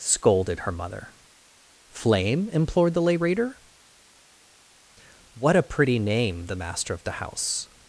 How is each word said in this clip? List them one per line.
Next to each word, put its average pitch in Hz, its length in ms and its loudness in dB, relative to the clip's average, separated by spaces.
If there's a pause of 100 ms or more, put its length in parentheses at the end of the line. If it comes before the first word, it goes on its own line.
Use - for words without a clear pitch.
scolded 95 600 2
her 98 100 -4
Mother. 87 420 -10 (760)
"Flame?" 113 640 0
implored 170 440 2
the 175 80 2
Lay 175 140 2
Reader. 190 420 -2 (1800)
"What 139 200 4
a 175 80 6
pretty 127 360 2
name," 104 480 0
the 95 100 -6
Master 90 360 -6
of 87 120 -8
the - 180 -6
House. - 480 -6 (200)